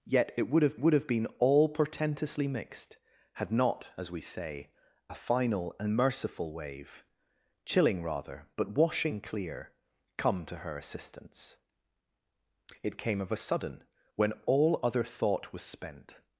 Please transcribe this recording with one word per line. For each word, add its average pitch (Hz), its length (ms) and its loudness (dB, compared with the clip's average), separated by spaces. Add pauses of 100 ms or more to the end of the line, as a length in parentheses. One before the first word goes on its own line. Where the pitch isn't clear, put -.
Yet 123 320 2
it 113 120 0
would 156 140 4
have 143 160 2
would 156 140 6
have 135 140 2
been 113 200 2 (120)
all 143 300 6
portentously 151 760 0
mixed - 500 -6 (360)
had 87 180 -4
not, 120 460 2
as 90 140 -6
we 87 100 -6
say, 76 480 -4 (400)
a - 60 -12
final 117 640 0
and 107 160 -2
merciful 110 580 0
wave, 71 500 -10 (640)
chilling 113 380 4
rather, 73 440 -6 (100)
but 101 200 -2
washing 117 440 2
clear, 80 520 -8 (440)
come 95 280 0
to 85 120 -6
her 82 200 -8
assistance. - 800 -6 (1300)
It 101 140 -4
came 104 240 0
of 95 100 -4
a 110 60 2
sudden 87 480 0 (300)
when 107 180 2 (120)
all 147 380 4
other 120 200 2
thought - 480 -2
was 90 120 -6
spent. - 580 -8 (180)